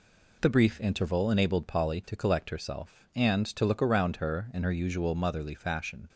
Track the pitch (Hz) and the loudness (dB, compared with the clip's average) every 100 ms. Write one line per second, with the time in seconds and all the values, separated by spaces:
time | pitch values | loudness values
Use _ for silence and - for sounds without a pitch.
0 | _ _ _ _ 156 127 113 - 101 - | _ _ _ _ 2 6 4 4 -2 0
1 | 87 90 104 101 95 90 - 87 80 82 | 0 0 2 2 2 2 0 0 0 -2
2 | - - 104 90 - 80 - 69 - - | -6 -4 0 0 -2 -10 -8 -10 -12 -18
3 | _ 120 120 98 107 - 107 107 131 107 | _ 0 2 2 -2 0 0 2 2 4
4 | 90 - 80 80 113 90 90 87 90 90 | 2 -2 -4 -4 -4 -4 -2 0 -2 -2
5 | 85 82 87 80 73 73 90 80 - 65 | -2 0 -2 -2 -8 -8 -6 -4 -6 -12
6 | 80 | -18